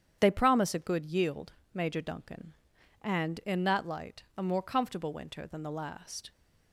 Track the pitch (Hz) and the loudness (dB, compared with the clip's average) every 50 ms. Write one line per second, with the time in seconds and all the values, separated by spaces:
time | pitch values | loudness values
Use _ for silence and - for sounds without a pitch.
0 | _ _ _ _ 214 196 196 - 247 262 262 233 202 - - 165 - - 180 165 | _ _ _ _ 6 6 6 6 6 6 8 6 4 2 0 -4 0 0 0 0
1 | 151 151 165 185 180 160 143 147 160 - - - - _ - 190 170 160 160 160 | 0 0 2 2 2 2 0 -4 -10 -14 -16 -20 -20 _ -4 -2 -2 -2 -2 -4
2 | 165 - 165 170 - - - - - 165 - _ _ _ _ _ - _ _ _ | -4 -4 -8 -8 -10 -14 -14 -14 -14 -16 -18 _ _ _ _ _ -20 _ _ _
3 | - 214 190 175 160 160 165 - - 208 190 180 180 196 190 202 - 170 156 156 | -4 -2 0 0 0 0 -2 -4 -4 -2 0 2 4 4 2 2 0 -4 -6 -6
4 | 165 - - - - _ _ - 190 185 180 190 185 - - 262 254 - - 175 | -8 -10 -14 -18 -20 _ _ -4 -2 0 0 0 -2 0 0 0 0 0 -4 -6
5 | 165 156 147 160 - 156 - 160 147 - - 156 156 151 151 156 156 143 - - | -4 -4 -6 -6 -10 -10 -12 -12 -12 -10 -10 -8 -8 -6 -6 -6 -6 -8 -10 -12
6 | 170 - - - - - _ _ _ _ _ _ _ _ | -14 -12 -12 -12 -12 -14 _ _ _ _ _ _ _ _